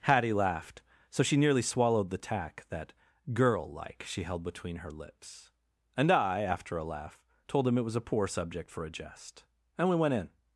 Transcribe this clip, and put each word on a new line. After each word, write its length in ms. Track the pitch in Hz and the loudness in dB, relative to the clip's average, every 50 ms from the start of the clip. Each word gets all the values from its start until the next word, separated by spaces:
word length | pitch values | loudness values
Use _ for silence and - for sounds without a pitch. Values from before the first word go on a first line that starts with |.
Hattie 320 | - - 139 123 117 117 107 | 6 6 4 4 4 2 2
laughed, 480 | 101 98 92 87 80 76 - - - _ _ _ _ _ _ | 2 2 2 0 -2 -8 -12 -20 -20 _ _ _ _ _ _
so 140 | - - 131 | 0 0 2
she 140 | - 156 | 4 4
nearly 240 | 143 147 151 139 127 | 4 6 6 4 2
swallowed 480 | 110 - - 127 120 117 117 110 98 87 | 2 0 2 2 4 4 4 2 2 0
the 80 | 95 | -4
tack 480 | 90 - - 113 101 82 76 _ - - _ | -8 -4 -4 -4 -4 -4 -6 _ -16 -12 _
that, 240 | - 80 78 - - _ _ _ _ _ _ 147 117 | -10 -10 -10 -12 -16 _ _ _ _ _ _ -4 2
girl 380 | 110 131 123 113 90 73 - | 4 4 4 4 2 -2 -8
like, 320 | 73 76 - - - _ - | -10 -12 -12 -12 -12 _ -12
she 160 | - - 104 85 | -8 -6 -6 -4
held 200 | 82 92 85 85 | -4 -4 -4 -4
between 340 | 90 - - - 87 85 | -6 -8 -8 -10 -8 -8
her 140 | 80 - 85 | -8 -10 -10
lips, 600 | 76 78 76 76 _ _ - - - - - - _ _ _ _ _ _ _ _ _ | -12 -12 -14 -16 _ _ -20 -20 -20 -20 -20 -20 _ _ _ _ _ _ _ _ _
and 160 | - 139 165 | 0 4 4
I 300 | 185 151 107 95 92 101 | 4 4 4 2 0 0
after 360 | 107 - 95 - - - - | 0 0 -2 -2 -4 -6 -4
a 60 | 82 80 | -4 -4
laugh, 400 | 82 78 73 73 - - _ _ _ _ _ _ | -4 -6 -8 -10 -12 -16 _ _ _ _ _ _
told 200 | - - 143 131 | -2 -2 0 2
him 100 | 127 120 | 2 2
it 60 | 127 117 | 2 0
was 120 | 113 110 | 0 -4
a 40 | 117 | -4
poor 260 | - - - 110 98 | -4 0 0 0 0
subject 440 | 95 - - 85 85 87 87 78 - | 0 -2 -6 -6 -6 -6 -10 -10 -10
for 160 | - 87 80 | -10 -10 -10
a 60 | 80 | -10
jest, 540 | 78 - 78 - - - - - _ - _ _ _ _ _ _ _ | -10 -12 -14 -14 -16 -18 -20 -20 _ -20 _ _ _ _ _ _ _
and 120 | - 165 185 | -2 0 2
we 60 | 180 | 2
went 180 | 165 160 147 131 | 2 2 2 2
in. 160 | 107 87 - _ _ _ _ _ | 0 -2 -4 _ _ _ _ _